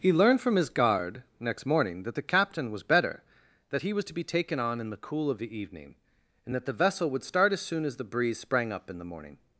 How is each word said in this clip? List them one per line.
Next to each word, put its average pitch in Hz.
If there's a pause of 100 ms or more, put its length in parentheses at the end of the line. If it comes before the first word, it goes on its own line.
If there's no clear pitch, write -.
He 185
learned 214
from 240
his 170
guard, 104 (180)
next 117
morning, 123
that 113
the 151
captain 170
was 101
better, 147 (460)
that 139
he 202
was 202
to 165
be 170
taken 170
on 117
in 110
the 104
cool 151
of 110
the 113
evening, 80 (500)
and 120
that 127
the 127
vessel 170
would 131
start 196
as -
soon 160
as 135
the 127
breeze 117
sprang 117
up -
in 90
the 87
morning. 76 (220)